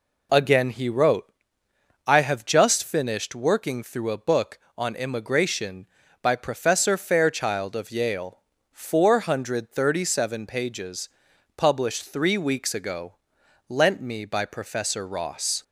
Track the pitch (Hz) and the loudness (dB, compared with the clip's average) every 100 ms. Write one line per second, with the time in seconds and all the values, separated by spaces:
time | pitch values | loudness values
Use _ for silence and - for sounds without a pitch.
0 | _ _ _ 139 139 135 127 117 123 117 | _ _ _ 2 6 4 4 -2 -4 2
1 | 156 101 - _ _ _ _ _ _ _ | 2 2 -4 _ _ _ _ _ _ _
2 | - 147 139 131 - 156 190 - - 160 | 4 4 4 -4 2 4 6 2 -2 -2
3 | 127 107 - 123 135 214 - 123 - 127 | -2 -4 -6 -2 0 0 -2 -8 -8 -6
4 | 113 107 - 156 104 - _ - 120 110 | -4 -4 2 2 0 -10 _ -6 -6 -4
5 | 131 120 110 135 185 - 101 92 92 _ | -6 -6 0 0 0 -2 -6 -10 -18 _
6 | _ _ 123 123 - 113 165 185 - 196 | _ _ 0 0 -4 0 2 4 2 0
7 | - 170 160 - 117 101 98 110 101 113 | 2 4 4 2 -2 -2 -4 -8 -6 -2
8 | 117 95 92 _ _ _ _ - - 160 | -2 -2 -8 _ _ _ _ -18 0 4
9 | 190 233 170 135 123 120 113 - 135 165 | 6 4 2 -2 -2 -4 -4 0 0 0
10 | 180 - 113 113 107 123 123 113 92 90 | -2 -2 -2 -4 -6 -6 -6 -6 -10 -10
11 | - _ _ _ _ - 156 135 120 - | -14 _ _ _ _ 2 2 2 -2 -4
12 | - - 165 208 147 131 - 107 98 87 | -10 -2 -2 0 -2 -2 -4 -6 -6 -8
13 | 87 _ _ _ _ _ _ 127 170 196 | -10 _ _ _ _ _ _ 2 2 2
14 | 127 110 104 104 104 - - 113 104 107 | -8 -10 -6 -4 -4 -8 -8 -6 -4 -6
15 | 95 92 80 71 - - _ | -6 -6 -6 -6 -6 -6 _